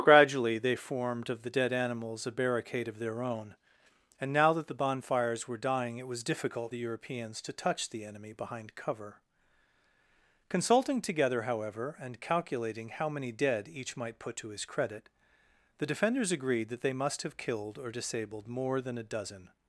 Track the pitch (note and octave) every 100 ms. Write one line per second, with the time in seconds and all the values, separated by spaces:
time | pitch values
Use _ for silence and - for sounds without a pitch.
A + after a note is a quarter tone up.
0 | - D3+ C#3+ C3+ A#2 A2+ B2+ A#2+ - C3
1 | B2 A#2+ A#2 A2+ A#2 C3+ B2+ B2 B2 A#2
2 | A2+ A2+ B2+ A#2 B2+ A#2+ - B2+ A2+ G#2+
3 | A2+ A2+ B2+ A2+ G#2+ - _ _ _ _
4 | _ _ C3+ D3 D#3 E3 D#3 C3 C3+ C3
5 | - B2+ A#2+ A#2 - A#2 C3 C3 A#2+ A#2
6 | B2+ A#2+ A#2 D#3 B2+ A#2+ A#2 A#2+ A#2 A2+
7 | - B2+ A2+ A2+ - - F#3 E3 - A2
8 | G#2 G#2 G#2+ A2 A2 A#2 A2 - - A2+
9 | G#2 - _ _ _ _ _ _ _ _
10 | _ _ _ _ _ F#3 - A#3+ C4 C4
11 | G3 D#3 C3 B2 A2 A2+ G#2+ G#2+ C3 E3
12 | C3 A#2+ - E3+ E3 B2+ A2+ G#2+ A2+ -
13 | D#3 D3 B2+ A2+ C#3 A2 A2 D#3 B2+ -
14 | A#2 - - A2+ A2+ G#2 - - A#2+ G#2+
15 | - _ _ _ _ _ _ _ C#3+ D3
16 | G#3 C4 G3+ E3 C3 A#2+ A2 A#2+ C#3 C3
17 | C#3+ - D#3+ - - A2+ G#2 G#2+ B2+ A#2+
18 | - A#2+ G#2+ G#2+ G#2 B2 C3 C3+ B2+ A#2+
19 | G#2+ A2+ G2 G2 F2+ _